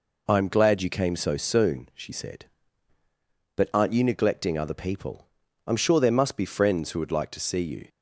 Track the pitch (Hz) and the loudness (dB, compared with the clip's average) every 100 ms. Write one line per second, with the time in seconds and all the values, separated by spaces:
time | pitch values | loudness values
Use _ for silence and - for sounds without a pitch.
0 | _ _ - 101 98 110 107 101 92 - | _ _ 2 2 4 4 4 4 -2 -2
1 | 90 87 - 71 - 117 104 67 62 - | -2 -2 -2 -4 0 2 2 -2 -10 -18
2 | - - - - - _ _ _ _ _ | -14 -12 -12 -14 -20 _ _ _ _ _
3 | _ _ _ _ _ - 95 104 101 117 | _ _ _ _ _ -2 0 2 2 2
4 | 123 110 104 - 92 80 76 76 92 98 | 0 2 0 0 -4 -2 -4 -6 -6 -6
5 | - - _ _ _ _ - 117 - 165 | -8 -12 _ _ _ _ -4 -2 2 4
6 | 123 120 139 - 95 - 101 90 76 85 | 4 4 0 -2 -6 2 2 2 -4 -6
7 | 73 78 73 - - 90 85 55 - _ | -2 -4 -4 -8 -6 -4 -4 -8 -14 _